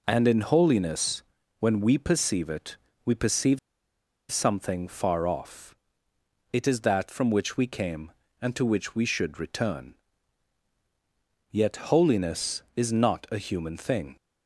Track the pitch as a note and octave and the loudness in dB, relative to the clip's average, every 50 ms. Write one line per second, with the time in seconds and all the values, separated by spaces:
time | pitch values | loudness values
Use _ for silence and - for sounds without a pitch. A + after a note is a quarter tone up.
0 | _ - A2+ A#2+ A#2+ B2 A#2 A2 G#2 - D3+ E3 F3 E3 C3 G2+ F2+ E2 D#2 - | _ 2 2 4 4 4 4 4 2 4 4 4 6 6 4 2 2 -2 -4 -4
1 | - - - - _ _ _ _ _ _ _ _ - A2+ A2 G#2 G2+ A2 C3+ C#3+ | -4 -6 -6 -8 _ _ _ _ _ _ _ _ 0 0 2 2 2 2 2 2
2 | _ - F3 D#3 - - - F2+ E2 D#2 D2+ D#2 _ - - _ _ _ _ _ | _ -2 0 0 0 -2 -2 -2 -2 -4 -6 -8 _ -14 -20 _ _ _ _ _
3 | _ A#2+ A#2 - - G#2+ - - - C3+ C#3 C3+ _ _ _ _ _ _ _ _ | _ -2 -2 0 0 -2 0 2 2 2 2 2 _ _ _ _ _ _ _ _
4 | _ _ _ _ _ - - - - A#2+ G2+ F#2+ - - F#2 F2 F2+ F2 - - | _ _ _ _ _ -8 -6 0 0 0 0 0 -4 -4 -4 -4 -6 -10 -6 -2
5 | - F#2+ E2+ E2+ E2 F2 F2 C2+ - - - - - - _ _ _ _ _ _ | 0 0 0 2 0 -2 -2 -4 -6 -14 -20 -20 -20 -20 _ _ _ _ _ _
6 | _ _ _ _ _ _ _ _ _ _ - B2 - C#3 C3 A2+ G#2+ A2+ G2 F#2+ | _ _ _ _ _ _ _ _ _ _ -4 -2 0 0 -2 2 2 2 2 2
7 | F#2+ - - - C3 A#2 G#2+ G2+ G2 - - - B2+ B2 - - G2+ F2 E2 D2+ | 0 -4 -4 0 0 2 2 2 0 0 -2 -2 -2 -2 -2 -6 -4 -4 -4 -8
8 | D#2 E2 _ _ _ _ _ _ A#2+ B2 B2 - C3 A#2 G#2+ G2 - - - A2+ | -10 -14 _ _ _ _ _ _ -6 -6 -2 0 2 2 2 0 0 -4 -4 -2
9 | A#2 A#2 - - G2 D#2 D2 - E2 - - - B2 G#2+ E2+ C2+ B1 C2 - _ | -2 -2 -2 -2 -4 -4 -4 -8 -8 -8 -4 -4 -2 -2 -2 -6 -10 -16 -20 _
10 | _ _ _ _ _ _ _ _ _ _ _ _ _ _ _ _ _ _ _ _ | _ _ _ _ _ _ _ _ _ _ _ _ _ _ _ _ _ _ _ _
11 | _ _ _ _ _ _ _ _ _ _ - G#2 G#2+ G2+ - - - - C#3+ D#3+ | _ _ _ _ _ _ _ _ _ _ 0 2 2 2 0 -6 -2 2 4 4
12 | F3+ D#3 B2 G2 F2+ E2 D#2+ - - - - - _ _ _ - A#2+ A#2 A2+ A2+ | 6 4 4 2 0 -2 -2 -4 -6 -8 -8 -10 _ _ _ -2 -2 0 2 2
13 | A#2+ A2+ F2+ - - - A2+ G2+ - - G#2 F2 D#2+ D#2+ E2 - - - C3 G#2 | 2 2 2 -2 -6 -8 -8 -8 -4 -4 -4 -4 -4 -6 -8 -6 -4 -4 -2 -2
14 | D#2 C2+ C2 _ _ _ _ _ _ | -4 -8 -14 _ _ _ _ _ _